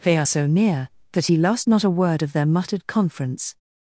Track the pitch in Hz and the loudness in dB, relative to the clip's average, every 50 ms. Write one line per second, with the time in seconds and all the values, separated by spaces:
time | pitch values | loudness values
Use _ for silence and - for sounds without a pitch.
0 | - 180 170 160 147 - - 156 143 143 156 185 220 214 165 135 131 - - - | 2 2 2 2 0 0 -2 -2 0 2 2 2 2 2 0 -2 -4 -8 -12 -20
1 | - _ - 180 156 - 170 160 165 185 226 247 - 240 220 208 208 196 175 175 | -20 _ -4 -4 0 2 2 2 2 0 0 0 0 2 2 2 2 0 2 2
2 | 185 175 160 147 156 147 147 156 147 151 160 180 180 - 214 185 _ - - 226 | 0 0 0 0 -2 -2 -2 0 0 2 0 0 0 -4 -6 -8 _ -4 -2 0
3 | 196 160 - - 139 127 127 - - - - _ _ _ _ _ | -2 -2 -2 -6 -6 -6 -6 -8 -10 -14 -14 _ _ _ _ _